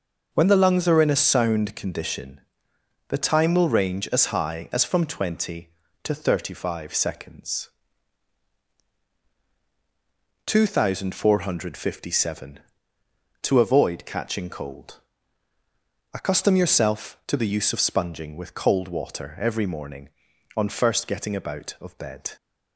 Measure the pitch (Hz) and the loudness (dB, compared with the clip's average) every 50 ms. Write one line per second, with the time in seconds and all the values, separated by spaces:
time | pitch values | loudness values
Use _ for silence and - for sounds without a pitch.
0 | _ _ _ _ _ _ _ - 165 196 202 190 190 185 185 185 165 175 165 160 | _ _ _ _ _ _ _ 2 6 6 6 6 6 6 4 4 4 4 6 6
1 | 156 151 143 - - - - 127 117 113 110 107 107 104 - - - 95 82 82 | 6 4 4 2 2 4 4 4 4 4 4 2 0 -2 -4 -6 -6 -4 -4 -4
2 | 80 - - - 65 65 67 - _ _ _ _ _ _ _ _ _ _ _ _ | -4 -4 -6 -8 -8 -12 -14 -18 _ _ _ _ _ _ _ _ _ _ _ _
3 | _ _ 139 135 - - 160 156 160 165 170 180 180 151 117 107 95 92 92 95 | _ _ -4 -2 0 2 2 4 4 4 4 4 2 4 4 2 2 2 -2 -4
4 | - - - - - - - 95 80 78 80 82 87 - - - - - - 175 | -4 -2 0 0 0 2 0 -2 -2 -2 -4 -6 -8 -4 -2 -2 0 0 2 0
5 | 165 143 - - 98 87 82 - - - 85 85 82 _ _ _ _ _ _ _ | 0 0 -2 -2 -2 -2 -2 -6 -6 -8 -8 -10 -10 _ _ _ _ _ _ _
6 | _ - 147 143 - - 107 92 - - 90 - - 90 85 82 78 78 - - | _ -6 -6 0 2 2 2 2 0 -8 -10 -6 -6 -6 -4 -6 -8 -6 -4 -2
7 | - 85 80 - - - 76 - - - - - - - _ _ _ _ _ _ | -2 -2 -4 -6 -16 -18 -18 -16 -10 -8 -8 -8 -8 -12 _ _ _ _ _ _
8 | _ _ _ _ _ _ _ _ _ _ _ _ _ _ _ _ _ _ _ _ | _ _ _ _ _ _ _ _ _ _ _ _ _ _ _ _ _ _ _ _
9 | _ _ _ _ _ _ _ _ _ _ _ _ _ _ _ _ _ _ _ _ | _ _ _ _ _ _ _ _ _ _ _ _ _ _ _ _ _ _ _ _
10 | _ _ _ _ _ _ _ _ _ - - 220 220 208 - 151 110 98 95 - | _ _ _ _ _ _ _ _ _ 0 2 2 2 4 2 0 2 2 0 -2
11 | 98 92 92 - - 110 104 101 95 101 87 85 92 90 71 - - 98 - - | -4 -6 -6 2 4 4 4 4 2 -4 -6 -4 -6 -10 -10 -4 -4 -4 -4 -4
12 | - 87 - - - 85 76 - 69 69 71 - _ _ _ _ _ _ _ _ | -8 -4 -2 -2 -2 -2 -4 -8 -12 -14 -14 -18 _ _ _ _ _ _ _ _
13 | _ _ _ _ _ _ _ _ - - 139 127 113 98 127 143 123 90 87 - | _ _ _ _ _ _ _ _ -2 4 4 4 6 6 6 4 4 4 0 -6
14 | - - - 95 67 - - 101 90 90 - - 73 71 67 73 73 - - - | -10 -8 -8 -8 -6 -4 -6 -6 -6 -8 -8 -8 -8 -8 -8 -12 -18 -20 -20 -20
15 | _ _ _ _ _ _ _ _ _ _ _ _ _ _ _ _ _ _ _ _ | _ _ _ _ _ _ _ _ _ _ _ _ _ _ _ _ _ _ _ _
16 | _ _ - - - - 190 - - 202 190 185 180 165 - - 117 107 107 - | _ _ -12 -2 0 0 0 4 4 4 4 4 4 4 4 4 4 4 2 0
17 | - - - _ _ - - 131 117 101 101 104 - - - 101 - - - 98 | -6 -16 -18 _ _ -4 0 0 2 0 0 0 0 -2 -2 -2 -2 0 0 0
18 | 87 87 82 82 80 76 78 78 90 - _ - - 127 101 92 90 90 87 80 | -2 -2 -6 -8 -10 -10 -8 -10 -10 -10 _ 0 2 2 2 2 -2 -4 -6 -6
19 | 69 - - - 71 73 76 - 104 117 107 110 107 92 85 76 73 71 69 69 | -6 -6 -10 -10 -10 -10 -8 -4 -4 -2 0 0 -2 -2 -4 -6 -8 -10 -12 -14
20 | 71 - _ _ _ _ _ _ _ _ - 110 104 101 - - 123 117 110 - | -16 -18 _ _ _ _ _ _ _ _ -4 -2 -2 -2 0 2 2 2 2 0
21 | - - 98 87 - 110 101 98 - 80 73 73 67 - - _ 78 90 _ _ | -4 -4 -8 -6 -6 -6 -6 -6 -6 -6 -10 -8 -10 -14 -14 _ -14 -16 _ _
22 | 78 71 65 67 _ - - _ _ _ _ _ _ _ _ | -12 -12 -12 -12 _ -14 -14 _ _ _ _ _ _ _ _